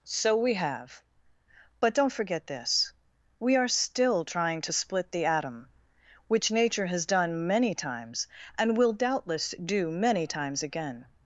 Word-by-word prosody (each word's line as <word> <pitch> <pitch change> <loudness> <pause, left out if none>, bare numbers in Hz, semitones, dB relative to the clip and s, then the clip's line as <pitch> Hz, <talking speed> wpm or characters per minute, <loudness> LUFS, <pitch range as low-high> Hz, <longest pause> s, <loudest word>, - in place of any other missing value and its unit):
"So 220 0 +2
we 240 +2 +2
have. 135 - -5 0.8
But 230 -2 +3
don't 280 +2 +4
forget 195 - -4
this. 140 - +1 0.5
We 255 +3 +3
are 255 -1 +4
still 250 -6 +2
trying 165 -1 -2
to 170 - -3
split 185 +2 -1
the 170 -3 -2
atom, 135 -6 -2 0.6
which 225 0 +3
nature 225 -3 +2
has 175 -2 -1
done 170 -3 +1
many 215 +1 +2
times 120 -5 -5 0.3
and 225 +1 +2
will 240 -1 +4
doubtless 210 - -1
do 180 -2 -1
many 185 0 +1
times 145 -2 -3
again. 140 -5 -7
180 Hz, 150 wpm, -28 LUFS, 155-225 Hz, 0.8 s, don't